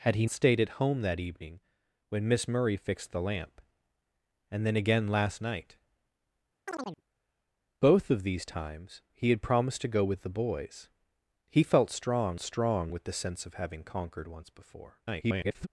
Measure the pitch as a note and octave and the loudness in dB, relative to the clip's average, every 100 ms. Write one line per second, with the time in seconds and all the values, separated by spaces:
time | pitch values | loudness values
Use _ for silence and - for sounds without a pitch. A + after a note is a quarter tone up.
0 | A#2+ G#2+ A2 - C#3 A#2 A2 - C3+ C#3 | 2 4 2 4 4 6 2 2 0 0
1 | G2+ E2+ F2 E2 D#2 E2+ _ _ _ _ | -2 -2 -4 -10 -16 -16 _ _ _ _
2 | _ G#2 G#2+ A#2 - A#2+ A#2+ G2 - G2 | _ -2 2 0 2 0 0 0 -2 -6
3 | - F2+ F#2+ G2+ D#2+ - _ _ _ _ | -6 -6 -4 -4 -8 -16 _ _ _ _
4 | _ _ _ _ _ G#2 G#2+ G#2+ G#2 A2+ | _ _ _ _ _ -4 0 0 2 2
5 | G#2 G#2 G#2 - A2+ G2 - - _ _ | 2 0 0 -4 -8 -8 -10 -20 _ _
6 | _ _ _ _ _ _ - E4 A#3+ D#3+ | _ _ _ _ _ _ -12 -8 -10 -12
7 | _ _ _ _ _ _ _ _ C3+ F#3+ | _ _ _ _ _ _ _ _ 6 6
8 | - A#2 F#2+ F2+ - F2 D#2 D#2 F#2 - | 4 0 0 -4 -4 -8 -8 -12 -16 -20
9 | _ _ A#2+ A#2 - A#2+ B2+ - B2 A2 | _ _ 2 2 4 2 2 -4 0 2
10 | G2 F#2+ F#2 G#2 A#2 D#2 - - - _ | 2 0 -4 -4 -4 -4 -8 -14 -20 _
11 | _ _ _ _ _ D3+ E3 D3+ A2 - | _ _ _ _ _ 2 6 4 4 -2
12 | - A#2+ G#2 E2+ - - A#2 G#2 E2 E2+ | -2 0 0 -2 -6 0 2 2 0 -6
13 | - - F#2 F2 F2 - F2 E2 D#2 F#2+ | -6 -6 -6 -8 -12 -8 -8 -8 -8 -6
14 | E2+ - D#2+ D#2+ D#2+ - - E2 - _ | -6 -8 -12 -14 -18 -20 -20 -20 -20 _
15 | - E2+ A#2 G2 F#2+ - - | -10 -4 -2 0 -2 -6 -10